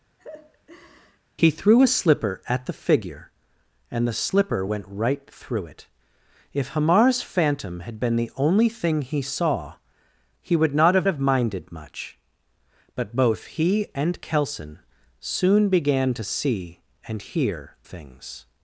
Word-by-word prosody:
He 165 - +7
threw 215 - +5
a 265 - +7
slipper 155 - +2
at 125 +1 -2
the - - -5
figure, - - -1 0.6
and 120 0 -1
the 115 - -2
slipper 195 - +1
went 105 -1 -4
right 115 +8 -2
through 110 -8 -6
it. 80 - -19 0.7
If 135 -2 -3
Hamar's 195 - +4
phantom 145 - -1
had 110 +5 -11
been 120 -1 0
the 115 0 -2
only 180 +12 +3
thing 170 -9 -2
he 140 +2 -3
saw, 135 - -2 0.7
he 175 - +1
would 155 -3 +1
not 165 +5 +5
have 190 +1 +3
have 175 -7 0
minded 120 -10 -1
much; 75 -2 -11 0.8
but 115 +5 -6
both 120 -4 +1
he 190 +6 0
and 160 +6 -2
Kelson 145 - -3 0.4
soon 200 +2 +2
began 140 -7 +2
to 115 - -7
see 95 - -3 0.2
and 110 -2 -7
hear - - -4
things. 70 -8 -14
140 Hz, 140 wpm, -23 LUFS, 110-170 Hz, 0.8 s, He